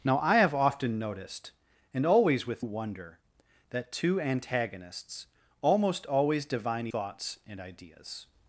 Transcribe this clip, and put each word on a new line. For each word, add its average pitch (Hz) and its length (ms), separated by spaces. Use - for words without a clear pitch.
Now, 131 180
I 170 160
have 175 180
often 139 420
noticed, 104 540
and 131 120
always 175 420
with 120 180
wonder, 101 600
that 123 220
two 180 280
antagonists 120 1080
almost 185 460
always 143 380
divine 117 420
thoughts 104 600
and 101 120
ideas. 90 680